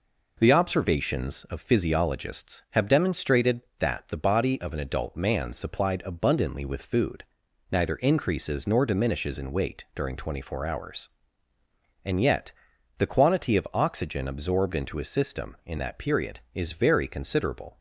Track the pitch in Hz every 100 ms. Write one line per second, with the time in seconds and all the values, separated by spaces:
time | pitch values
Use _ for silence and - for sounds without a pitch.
0 | _ _ _ _ 113 143 175 - 90 76
1 | - 65 65 - - 82 - 113 85 78
2 | 85 65 - - - - _ 113 98 139
3 | 185 180 - 127 123 120 _ _ 78 57
4 | - 78 95 107 127 131 82 76 69 73
5 | 60 - 95 104 62 - - - 95 92
6 | 98 85 117 156 73 65 69 67 - 120
7 | 98 - - _ _ _ _ 90 85 82
8 | 131 156 - 80 - 73 - 113 135 95
9 | 117 82 73 69 67 78 82 - - -
10 | 67 65 - 69 - - 78 80 87 -
11 | - _ _ _ _ _ _ _ _ _
12 | 98 92 131 - - _ _ _ _ _
13 | 98 - 147 185 - 101 - 104 151 -
14 | 80 69 67 67 76 92 95 80 69 76
15 | - - 143 - 55 - - 78 65 -
16 | 143 139 58 - _ - 85 - 131 139
17 | 69 78 67 151 76 60 - -